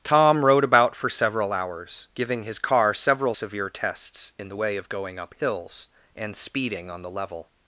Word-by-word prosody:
Tom 150 0 +6
rode 135 +1 +7
about 120 -3 +6
for 130 - -2
several 110 -3 0
hours, 90 -3 -6
giving 125 -2 -3
his 110 -1 -7
car 105 0 +4
several 135 -2 +1
severe 105 -2 -5
tests - - -6
in 100 - -11
the 100 - -12
way 105 0 -2
of 95 -2 -8
going 95 -2 -7
up 85 - -12
hills, - - -4 0.3
and 105 -2 -8
speeding 120 -10 -5
on 85 +1 -11
the 90 - -11
level. 90 -4 -9
105 Hz, 190 wpm, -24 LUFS, 95-125 Hz, 0.3 s, rode